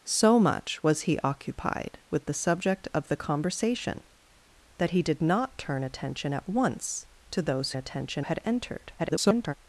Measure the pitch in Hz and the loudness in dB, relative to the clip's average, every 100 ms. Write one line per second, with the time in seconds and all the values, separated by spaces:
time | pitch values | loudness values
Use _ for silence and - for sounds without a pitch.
0 | - - 220 240 175 - - - 156 156 | -2 4 6 8 6 2 -4 0 2 2
1 | - 151 135 143 - - - - - - | 2 0 0 -2 -8 -4 -4 -4 -6 -12
2 | _ 151 - 147 - 175 190 190 - 156 | _ -4 -2 -2 0 2 0 -2 -2 -4
3 | - - - 147 175 - 226 247 - - | -2 -4 0 -2 -2 0 -2 -2 -4 -6
4 | - _ _ - _ - _ - 170 180 | -12 _ _ -20 _ -20 _ -2 2 2
5 | 170 147 165 196 262 - - 139 131 - | 2 2 2 2 0 -6 -6 -4 -4 -6
6 | 135 131 143 139 - 220 226 - - - | -8 -4 -4 -4 -2 0 0 -2 -8 -10
7 | - - - - 151 131 139 131 131 139 | -12 -20 -6 -4 0 0 -2 -4 -6 -6
8 | 131 - 143 160 - 240 - - - - | -4 -4 -4 -4 -2 -2 -4 -12 -12 -6
9 | 165 - - 233 185 143 | -2 2 4 2 0 -8